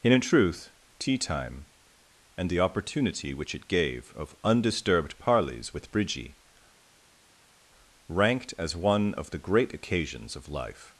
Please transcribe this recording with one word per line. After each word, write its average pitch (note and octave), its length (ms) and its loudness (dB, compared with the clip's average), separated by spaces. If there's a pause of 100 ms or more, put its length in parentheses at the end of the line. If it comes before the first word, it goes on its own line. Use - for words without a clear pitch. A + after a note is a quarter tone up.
and A#2+ 100 8
In B2+ 80 6
truth, G2+ 500 2 (260)
tea C3 200 -2
time, C#2 480 -6 (720)
and F2+ 140 -2
the E2+ 100 2
opportunity F#2+ 760 -2
which D2 180 -6
it - 140 -12
gave C#2 480 0
of D2 280 -10
undisturbed G#2 760 2
parleys C#2+ 540 0
with - 180 -12
Bridgie, C2+ 460 -4 (1700)
ranked G#2+ 520 0
as E2 160 -4
one G2+ 400 2
of - 160 -8
the E2+ 80 -8
great G#2+ 340 2
occasions C#2 600 -6
of C2 120 -16
life. C2+ 420 -10 (100)